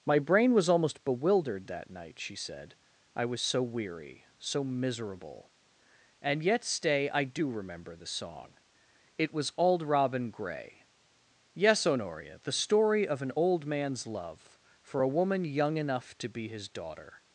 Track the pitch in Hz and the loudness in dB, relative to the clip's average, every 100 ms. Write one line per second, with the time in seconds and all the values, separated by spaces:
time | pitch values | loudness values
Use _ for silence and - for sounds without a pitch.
0 | - 147 143 196 254 233 165 170 156 - | 4 2 6 6 8 6 6 4 4 0
1 | - 123 156 202 135 98 95 85 - 90 | -2 0 4 4 2 -6 -6 -10 -8 -12
2 | 82 - - 101 - 71 71 - _ _ | -14 -12 -12 -10 -10 -10 -14 -20 _ _
3 | _ - 120 120 - 131 123 117 101 85 | _ -4 -2 -2 0 0 0 -2 -4 -8
4 | 71 64 _ _ - 143 135 127 127 120 | -12 -18 _ _ -4 -4 -2 -2 -2 -2
5 | 110 92 82 57 - _ _ _ _ _ | -8 -8 -12 -14 -18 _ _ _ _ _
6 | _ _ 143 147 165 240 - - 165 143 | _ _ -4 0 2 0 0 -2 2 2
7 | 139 143 139 175 147 113 95 85 85 85 | 2 0 -2 -2 -2 -2 -6 -12 -12 -14
8 | 85 - 90 76 62 _ _ _ _ _ | -10 -8 -8 -12 -16 _ _ _ _ _
9 | _ - 160 156 139 - 180 180 151 143 | _ -4 -2 -2 -4 2 4 4 4 4
10 | 135 127 120 101 95 73 55 - _ _ | 4 0 -4 -4 -6 -6 -10 -18 _ _
11 | _ _ _ _ _ - 208 214 170 135 | _ _ _ _ _ 2 4 4 2 0
12 | 95 80 73 85 - - - 214 214 214 | -2 -8 -12 -10 -6 -4 2 4 4 2
13 | 196 139 131 139 180 175 147 147 143 123 | 0 -2 -2 0 2 0 -2 -2 -2 -4
14 | 113 104 85 80 - _ _ _ - 143 | -6 -8 -8 -12 -20 _ _ _ -6 0
15 | 131 147 190 190 165 139 147 156 147 127 | 2 2 2 0 0 0 0 0 0 -2
16 | - - 117 117 110 110 98 107 82 - | -4 -10 -8 -6 -8 -8 -10 -10 -10 -10
17 | 73 - _ | -16 -20 _